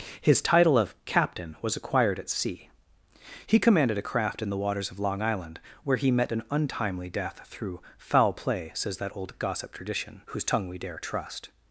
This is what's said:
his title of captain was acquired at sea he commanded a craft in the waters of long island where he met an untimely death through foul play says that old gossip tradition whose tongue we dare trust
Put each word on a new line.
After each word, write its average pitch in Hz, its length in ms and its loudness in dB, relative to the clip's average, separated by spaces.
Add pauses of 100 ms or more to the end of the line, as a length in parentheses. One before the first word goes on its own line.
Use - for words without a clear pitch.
(180)
his 143 220 4
title 170 360 6
of 101 180 2 (100)
captain 87 560 0
was 110 140 -2
acquired 113 440 2
at - 100 -12
sea - 400 -6 (760)
he 220 140 6
commanded 151 380 6
a - 40 -2
craft - 400 -2
in 104 80 -2
the 98 80 -2
waters 101 340 -2
of 98 80 -12
long 98 220 0
island 92 380 -4 (240)
where 135 140 2
he 135 140 2
met 123 200 2
an 113 180 -2
untimely 104 600 -2
death 92 360 -6
through 92 360 -8 (160)
foul 117 360 2
play 90 400 -4
says - 240 -6
that 98 160 -6
old 95 260 -10
gossip 95 320 -6
tradition 95 560 -8
whose 104 160 -6
tongue 104 240 0
we 90 100 -8
dare 87 220 -8
trust - 500 -8 (220)